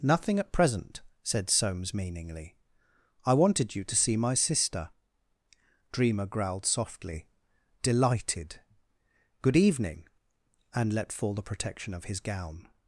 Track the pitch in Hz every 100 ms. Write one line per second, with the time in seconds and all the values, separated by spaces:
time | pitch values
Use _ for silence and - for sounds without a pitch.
0 | 135 165 - 101 - - 165 104 - -
1 | - _ - 113 92 - 104 90 90 101
2 | 92 85 82 80 80 _ _ _ _ _
3 | _ _ - 131 190 196 110 101 95 -
4 | - 110 120 127 - 156 - 95 78 _
5 | _ _ _ _ _ _ _ _ _ -
6 | 123 104 98 110 95 95 - - 110 -
7 | - 80 - _ _ _ _ _ 127 120
8 | 127 120 - 92 78 - _ _ _ _
9 | _ _ _ _ 131 139 208 139 95 78
10 | - _ _ _ _ _ _ 123 110 110
11 | - - 107 104 - 101 104 - - 90
12 | - 95 - 98 85 80 - _